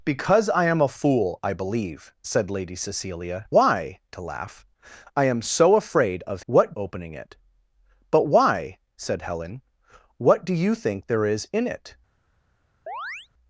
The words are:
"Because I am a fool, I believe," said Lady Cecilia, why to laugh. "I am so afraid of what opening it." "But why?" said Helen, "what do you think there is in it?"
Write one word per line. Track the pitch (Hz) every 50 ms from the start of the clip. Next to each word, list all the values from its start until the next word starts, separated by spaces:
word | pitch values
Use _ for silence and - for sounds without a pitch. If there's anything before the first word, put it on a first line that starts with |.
| -
"Because | 160 143 131 - - 190 226 214 208
I | - 175 175
am | 170 165 165
a | 147
fool, | 131 - - - 147 135 120 101 90 82 - -
I | 98 95
believe," | 87 95 95 110 120 104 87 76 - - - _ _ -
said | - - 127 104 90
Lady | 98 95 95 82 92
Cecilia, | - - 101 98 - - 95 90 85 87 87 87 95 110 -
why | 143 202 262 247 135 95 80 67 - _ _ _
to | - -
laugh. | 90 80 71 62 95 98 - - _ _ _ _ _ - - - - - _
"I | 143 139
am | 131 123 117
so | 110 - - - 165 180 208
afraid | 214 208 - - 165 127 98 90 92 -
of | - 101 92 -
what | - 120 170 220 - -
opening | 104 101 92 - 95 85 82 78
it." | - - _ - _ _ _ _ _ _ _ _ _ _ _ _ _ _ _
"But | - 156 - 147
why?" | 147 220 269 220 117 90 73 69 - _ _ _ _
said | - - - 104 87
Helen, | - - 87 82 82 85 104 135 _ _ _ _ _ _ - - _ _ _ _
"what | 120 143 202 - -
do | 180
you | 185 160 170 208 226
think | 220 - - 101 98 -
there | - 120 110 107
is | 104 107 107 - _
in | - 214 247
it?" | 233 - - _ - - _ _ _ _ _ _ _ _ _ _ _ _ _ _ _ _ _ _ 640 784 988 - 932 1077 - - _ _ _ _